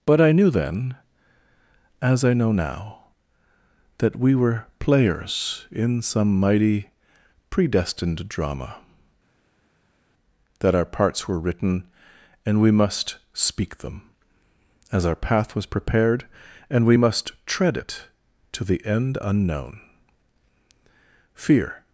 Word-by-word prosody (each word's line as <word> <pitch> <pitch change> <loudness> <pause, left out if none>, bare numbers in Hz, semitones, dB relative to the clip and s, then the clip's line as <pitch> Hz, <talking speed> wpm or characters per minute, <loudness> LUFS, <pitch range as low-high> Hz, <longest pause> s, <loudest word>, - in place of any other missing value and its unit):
But 150 +1 +5
I 160 -1 +8
knew 190 +4 +6
then, 125 - -3 1.1
as 130 +1 +2
I 125 -1 +5
know 115 -2 +2
now 100 +3 -4 1.0
that - - +1
we 130 +1 +3
were 120 -3 +1
players 130 - 0
in 115 +2 -1
some 105 -4 +1
mighty, 105 +1 +2 0.6
predestined 85 +1 -1
drama; 70 - -7 1.8
that 95 -1 +3
our 85 - +2
parts - - -1
were 90 - -3
written 90 +1 -3 0.6
and 105 0 +2
we 110 - +7
must 105 -1 +1 0.2
speak - - +1
them, - - -14 0.8
as 95 -2 0
our 85 -2 0
path 110 0 -1
was 105 -3 -3
prepared 115 +3 0 0.4
and 120 -4 +3
we 120 0 +8
must 120 -3 +3
tread - - 0
it - - -9 0.4
to - - -6
the - - -2
end 115 +5 -1
unknown. 95 -10 -3 1.5
Fear - - +1
105 Hz, 115 wpm, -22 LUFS, 95-120 Hz, 1.8 s, I